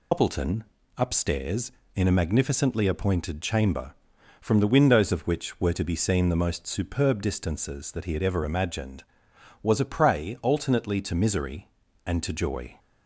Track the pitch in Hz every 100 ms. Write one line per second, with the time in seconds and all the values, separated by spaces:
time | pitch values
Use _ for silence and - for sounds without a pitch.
0 | _ 170 104 - 69 110 - _ _ -
1 | - - - 71 67 107 - _ _ -
2 | 92 92 85 113 131 135 135 110 98 87
3 | 104 90 - 78 - 110 107 69 67 -
4 | _ _ _ _ - 107 101 131 143 117
5 | 95 85 - 82 - - 90 85 82 85
6 | - 92 90 85 87 - - - 90 -
7 | 139 110 104 - 87 76 - 71 - 85
8 | 87 78 92 90 76 87 92 80 67 67
9 | _ _ _ _ - - 107 107 - -
10 | 151 80 82 123 123 147 - 120 101 101
11 | 98 85 107 98 69 78 - _ _ _
12 | - 87 - 78 82 65 62 - _ _